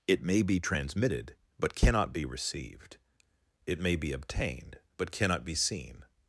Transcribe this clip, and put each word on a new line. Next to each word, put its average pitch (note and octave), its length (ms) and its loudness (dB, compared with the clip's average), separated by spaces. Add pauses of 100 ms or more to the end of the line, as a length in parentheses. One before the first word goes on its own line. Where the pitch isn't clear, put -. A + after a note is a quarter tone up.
It F#2 160 4
may F#2+ 180 4
be F#2+ 180 2
transmitted, D#2 760 -2 (240)
but - 160 0
cannot A2+ 380 6
be D#2 120 -2
received. B1 720 -8 (680)
It E2+ 160 -4
may F2 160 2
be D#2+ 160 -2
obtained, - 680 -6 (180)
but F2+ 140 -2
cannot F2+ 340 0
be D#2+ 100 -6
seen. B1 500 -4 (240)